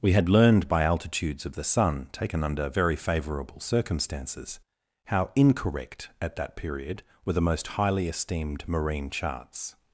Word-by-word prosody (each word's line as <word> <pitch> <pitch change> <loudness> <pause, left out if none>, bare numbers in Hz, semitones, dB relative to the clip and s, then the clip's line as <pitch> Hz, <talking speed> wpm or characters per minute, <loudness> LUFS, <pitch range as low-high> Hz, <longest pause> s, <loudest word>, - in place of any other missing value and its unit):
We 100 -3 +4
had 90 -3 +5
learned, 110 -2 +8
by 85 -2 +3
altitudes 80 -2 -1
of - - -9
the - - -7
sun, 70 -3 +2
taken 80 - -3
under 75 -1 -2
very 85 +2 +2
favourable 75 -3 -4
circumstances, 115 -10 -3 0.5
how 95 -1 0
incorrect 140 -1 +3
at - - -5
that - - -6
period 70 -4 -7 0.2
were - - 0
the 90 - +1
most 80 -1 0
highly 95 -3 0
esteemed 80 -3 -4
marine 75 -4 -2
charts. - - -6
80 Hz, 150 wpm, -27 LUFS, 75-95 Hz, 0.5 s, learned